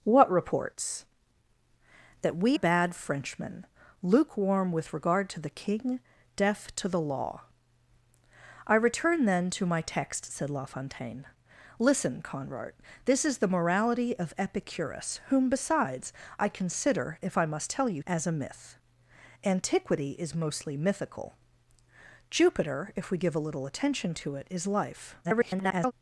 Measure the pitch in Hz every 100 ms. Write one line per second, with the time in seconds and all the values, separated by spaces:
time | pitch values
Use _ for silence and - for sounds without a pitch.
0 | - 254 254 180 - 135 - - - -
1 | - _ _ _ _ _ _ _ _ -
2 | - - 170 165 220 302 175 175 175 175
3 | - 139 - - - 175 - _ - _
4 | 180 233 302 - 196 190 185 165 - 156
5 | 170 185 196 - 151 - - 214 254 254
6 | _ _ _ - 202 208 - - 185 175
7 | 151 131 - - - _ _ _ _ _
8 | _ _ _ - - - - 220 233 -
9 | 330 339 226 180 180 - 180 165 - -
10 | 139 - - - 143 143 135 131 135 -
11 | 123 120 - _ _ - - - 240 277
12 | - 156 - 135 135 131 113 - - -
13 | - 269 311 247 208 180 170 190 233 240
14 | 240 - 170 - 196 208 - - 143 -
15 | - - - 269 262 262 - 320 175 131
16 | - - - - 202 - 180 - 285 190
17 | - 160 180 - 160 151 - - 262 156
18 | 143 170 175 160 131 - - - _ _
19 | _ - - - 202 185 - 370 - 160
20 | 139 - 170 165 160 - - 143 175 196
21 | 127 - - _ _ _ _ _ _ -
22 | - - _ - 349 - 160 135 185 -
23 | - 180 175 151 151 147 135 - 285 269
24 | 185 160 156 139 - 180 190 202 139 -
25 | - - 175 220 - 190 190 185 254 -